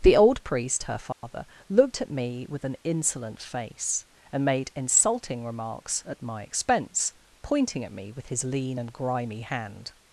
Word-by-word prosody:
The 370 Hz, -, +10 dB
old 225 Hz, +6 st, +8 dB
priest, 130 Hz, -2 st, 0 dB
her -, -, -5 dB
father, -, -, -10 dB, 0.2 s
looked 255 Hz, +6 st, +5 dB
at -, -, -4 dB
me 125 Hz, -2 st, -5 dB
with 145 Hz, -2 st, -8 dB
an 135 Hz, -1 st, -4 dB
insolent 155 Hz, -9 st, 0 dB
face -, -, -3 dB, 0.3 s
and 140 Hz, -, -1 dB
made 135 Hz, -1 st, +1 dB
insulting 135 Hz, -, +5 dB
remarks 115 Hz, -1 st, -4 dB
at -, -, -10 dB
my 110 Hz, -3 st, -8 dB
expense, 245 Hz, -, +1 dB, 0.3 s
pointing 260 Hz, -, 0 dB
at 105 Hz, -, -11 dB
me 100 Hz, +1 st, -12 dB
with 125 Hz, +3 st, -14 dB
his 130 Hz, -1 st, 0 dB
lean 130 Hz, -1 st, -3 dB
and 120 Hz, -1 st, -7 dB
grimy 120 Hz, -4 st, -3 dB
hand. 115 Hz, -2 st, -7 dB
130 Hz, 165 wpm, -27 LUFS, 115-145 Hz, 0.3 s, The